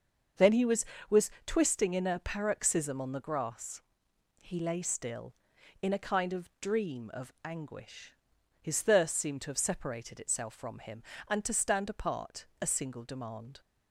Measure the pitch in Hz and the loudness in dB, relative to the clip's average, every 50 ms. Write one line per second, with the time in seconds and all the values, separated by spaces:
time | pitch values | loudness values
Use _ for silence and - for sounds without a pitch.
0 | _ _ _ _ _ _ _ - 185 208 220 240 247 233 233 220 - - - - | _ _ _ _ _ _ _ 6 8 8 8 6 4 4 2 0 0 -6 -10 -16
1 | - - 208 214 - - - - - - - 330 311 - - - 220 180 180 185 | -4 4 4 4 4 4 -8 -14 -10 0 4 4 4 4 4 2 0 2 2 0
2 | 185 185 175 180 _ - - 202 208 214 - - - - - 175 147 143 131 135 | 2 2 0 0 _ -6 -4 -2 0 0 0 2 0 2 2 2 0 0 -4 -4
3 | 131 131 131 139 - - 156 143 123 113 113 - - - - - _ _ _ _ | -4 -4 -4 -6 -4 -2 -2 -2 -2 -2 -6 -10 -12 -12 -12 -14 _ _ _ _
4 | _ _ _ _ _ _ _ _ - - 180 170 165 165 170 180 170 - - - | _ _ _ _ _ _ _ _ -12 -8 -6 -4 -2 -2 -2 -2 -2 -4 -4 -4
5 | - 120 117 117 117 127 _ _ _ _ _ _ - - _ - - 190 202 202 | -4 -6 -6 -8 -10 -12 _ _ _ _ _ _ -20 -20 _ -4 0 0 0 0
6 | - - 202 185 180 180 185 180 175 - _ _ - 196 214 226 208 170 135 123 | 0 2 2 2 2 2 -2 -4 -6 -8 _ _ -2 0 2 2 0 0 -4 -6
7 | 117 104 - 123 131 - _ _ - 165 165 165 151 - - - - - - - | -8 -8 -8 -8 -10 -10 _ _ -10 -8 -8 -8 -8 -10 -12 -14 -14 -14 -18 -18
8 | - - _ _ _ _ _ _ _ _ _ _ _ 160 147 - - - 214 190 | -18 -18 _ _ _ _ _ _ _ _ _ _ _ -4 -4 0 6 8 8 8
9 | 165 156 - - - 151 139 135 - 147 135 - - - 175 - - 147 117 117 | 8 6 0 -2 -2 -2 -4 -4 -6 -4 -2 0 0 0 0 -2 -4 -6 -6 -6
10 | 113 - 117 - - - - - 117 110 - - - 120 110 - - - 107 117 | -8 -12 -14 -10 -4 -4 -2 -2 -4 -8 -8 -10 -10 -10 -10 -10 -12 -12 -12 -12
11 | - - - - - - 214 208 208 - 226 - - - 208 196 202 196 214 - | -12 -14 -16 -16 -4 -2 -2 -2 0 -2 -2 0 2 2 2 2 2 -4 -6 -4
12 | - 175 131 - - - - - - _ _ _ - - - - 147 131 123 120 | -4 -2 -2 -2 -6 -10 -12 -16 -16 _ _ _ -4 -2 -2 -2 -4 -6 -8 -10
13 | 117 - 131 131 120 110 113 110 113 135 139 - _ _ _ _ _ _ | -10 -10 -10 -8 -8 -8 -8 -10 -12 -14 -18 -20 _ _ _ _ _ _